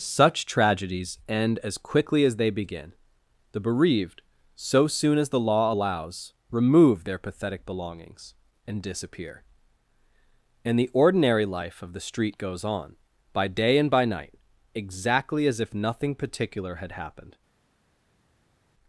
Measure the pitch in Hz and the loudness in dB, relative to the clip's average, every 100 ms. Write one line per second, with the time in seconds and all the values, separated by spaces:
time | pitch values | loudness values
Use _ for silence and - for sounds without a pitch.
0 | - - 151 - - - 107 98 95 90 | -6 4 4 4 -4 2 4 2 -4 -6
1 | 90 - - 107 113 113 110 - - 147 | -8 -12 -6 -2 0 -2 -4 -10 0 0
2 | 156 151 139 110 113 101 101 85 80 _ | 2 2 2 2 -2 -2 -8 -10 -14 _
3 | _ _ _ _ _ 107 107 120 175 113 | _ _ _ _ _ -6 -2 2 4 2
4 | 87 - _ _ _ - - 135 151 - | -2 -10 _ _ _ -16 2 4 4 2
5 | 151 147 147 131 110 107 113 104 101 85 | 2 2 0 0 2 2 2 0 -2 -4
6 | 80 - - _ _ 117 123 160 151 95 | -8 -14 -18 _ _ 0 6 8 8 6
7 | 92 92 - - 101 95 - 92 87 85 | -2 -8 -8 -8 -8 -8 -8 -8 -8 -12
8 | 82 - - _ _ _ - 107 95 92 | -18 -20 -20 _ _ _ -10 -8 -8 -10
9 | - - 82 67 _ _ _ _ _ _ | -12 -12 -14 -14 _ _ _ _ _ _
10 | _ _ _ _ _ _ 120 117 123 127 | _ _ _ _ _ _ 0 2 2 4
11 | 160 190 135 110 104 90 85 - 90 92 | 4 6 4 2 0 -4 -8 -12 -14 -12
12 | - - 107 - 98 90 104 101 73 - | -10 -4 -4 -2 -8 -6 -4 -6 -6 -20
13 | _ _ _ 101 98 92 113 139 151 127 | _ _ _ -4 -2 0 2 4 4 2
14 | 120 90 69 _ _ _ _ 113 98 92 | 2 -2 -10 _ _ _ _ -10 -10 -6
15 | 110 127 - 151 147 113 110 104 110 120 | 0 0 0 0 0 0 -4 -2 -4 -2
16 | 143 139 139 - 113 104 92 87 92 - | -6 -4 -8 -6 -6 -6 -8 -10 -12 -10
17 | 78 - 76 _ _ _ _ _ _ _ | -12 -14 -20 _ _ _ _ _ _ _
18 | _ _ _ _ _ _ _ _ | _ _ _ _ _ _ _ _